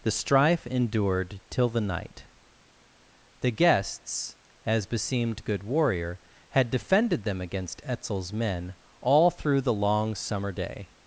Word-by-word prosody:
The 110 Hz, -, +1 dB
strife 140 Hz, +9 st, +4 dB
endured 105 Hz, -6 st, 0 dB
till 125 Hz, -1 st, +2 dB
the 115 Hz, 0 st, -1 dB
night. 95 Hz, -5 st, -6 dB, 1.2 s
The 125 Hz, -, +2 dB
guests, 145 Hz, -, +1 dB, 0.3 s
as 110 Hz, -2 st, +1 dB
beseemed 115 Hz, +1 st, -2 dB
good 100 Hz, -3 st, -3 dB
warrior, 100 Hz, -, 0 dB, 0.3 s
had 130 Hz, -4 st, +3 dB
defended 190 Hz, -, +2 dB
them 100 Hz, -3 st, -2 dB
against 90 Hz, -1 st, -6 dB
Etzel's 105 Hz, -7 st, -4 dB
men 95 Hz, -5 st, -3 dB, 0.3 s
all 150 Hz, +7 st, +6 dB
through 140 Hz, -4 st, 0 dB
the 125 Hz, -3 st, +1 dB
long 105 Hz, +1 st, +1 dB
summer 100 Hz, 0 st, -3 dB
day. -, -, -7 dB
110 Hz, 130 wpm, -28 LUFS, 100-130 Hz, 1.2 s, all